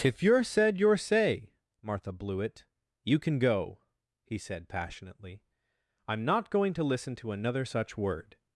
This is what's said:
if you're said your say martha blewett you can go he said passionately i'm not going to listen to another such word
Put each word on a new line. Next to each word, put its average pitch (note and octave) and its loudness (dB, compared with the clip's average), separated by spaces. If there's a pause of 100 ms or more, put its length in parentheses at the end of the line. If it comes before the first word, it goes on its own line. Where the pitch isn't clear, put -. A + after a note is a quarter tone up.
if C3 2
you're A#3+ 6
said G#3+ 2
your G#3 6
say F#3 0 (300)
martha G#2 -4
blewett G2 -6 (380)
you C#3+ 4
can D#3 0
go G#2+ 0 (400)
he G#2+ -6
said F2 -10
passionately F#2 -10 (640)
i'm A2 -4
not G3+ 0
going G3+ 2
to E3 -2
listen C3 -2
to A2 -6
another A#2+ -2
such - -4
word F#2+ -4 (180)